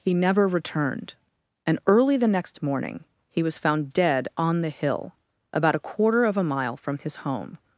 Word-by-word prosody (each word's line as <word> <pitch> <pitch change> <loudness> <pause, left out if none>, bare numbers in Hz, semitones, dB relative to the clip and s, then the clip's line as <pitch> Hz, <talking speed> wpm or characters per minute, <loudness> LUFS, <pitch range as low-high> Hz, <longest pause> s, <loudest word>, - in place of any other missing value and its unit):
He 185 - +1
never 190 +3 +4
returned; 155 -6 -3 0.5
and 160 0 +2
early 250 +8 +6
the 240 -2 +2
next 185 -6 -1
morning 140 +2 -4 0.2
he 170 - -1
was 160 -1 -3
found 150 -3 0
dead 160 -8 +2
on 165 +1 +1
the 160 - -2
hill, 145 -2 -3 0.4
about 155 0 +3
a - - 0
quarter 225 +8 +2
of 210 -2 +1
a 195 - +2
mile 135 -6 -2
from 140 0 -6
his 150 +1 -9
home. 135 -7 -7
160 Hz, 185 wpm, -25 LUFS, 145-190 Hz, 0.5 s, early